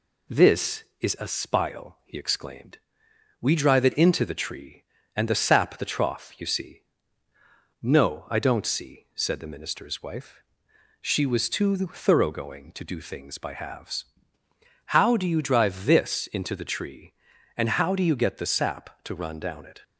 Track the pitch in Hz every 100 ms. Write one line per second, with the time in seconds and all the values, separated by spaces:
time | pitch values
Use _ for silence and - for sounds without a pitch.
0 | _ _ _ 117 135 82 - - - _
1 | 101 - 104 - - 98 82 - 80 _
2 | _ 73 - - 71 65 - - _ _
3 | _ _ _ _ 127 160 143 131 131 135
4 | 175 - 98 80 - 69 69 - _ _
5 | _ - 110 107 - 135 90 - - -
6 | 76 69 - - - - - - _ _
7 | _ _ _ _ _ _ _ _ 117 147
8 | 101 76 - 110 131 117 - - 67 65
9 | _ - - 76 78 76 78 - 73 -
10 | 73 104 - - _ _ _ _ _ _
11 | - - 139 117 - - 202 190 185 -
12 | - 160 85 76 71 71 76 - 78 85
13 | - 71 69 - 73 69 73 69 - -
14 | - _ _ _ _ _ _ _ - 151
15 | 214 233 180 160 139 123 107 92 101 160
16 | - - - 101 92 90 90 - 76 65
17 | - _ _ _ _ - 110 107 170 190
18 | 175 131 110 - 87 - 123 71 - _
19 | - 85 82 80 87 76 78 - _